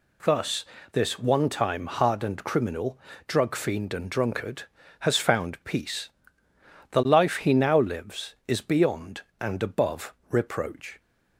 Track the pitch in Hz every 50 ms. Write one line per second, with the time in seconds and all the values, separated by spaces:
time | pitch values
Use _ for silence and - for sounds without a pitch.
0 | _ _ _ _ - - 151 120 - - - - - - - - - - - 131
1 | 107 - - - 123 123 135 139 151 143 - - 117 95 87 87 87 85 - -
2 | 127 120 113 104 113 104 95 92 - - - 156 123 95 80 82 95 127 127 _
3 | - - - - _ - - 151 127 117 - - - - 101 107 107 98 95 87
4 | 87 92 - 131 127 117 107 - - 107 127 - - _ _ _ - - - _
5 | - 160 - - - - 117 107 87 87 87 - _ - - - - - - -
6 | - - _ _ _ _ _ _ _ _ _ _ _ - - - - _ - -
7 | - 131 147 160 180 175 - - - 147 135 131 135 143 156 156 123 90 87 82
8 | 87 101 - - - - - _ _ - 127 - - - 156 151 175 135 95 82
9 | 82 95 98 - - _ _ _ 117 110 95 95 92 92 90 - 117 80 82 80
10 | - - _ _ _ _ - 120 117 _ - - 80 - - - - - - _
11 | _ _ _ _ _ _ _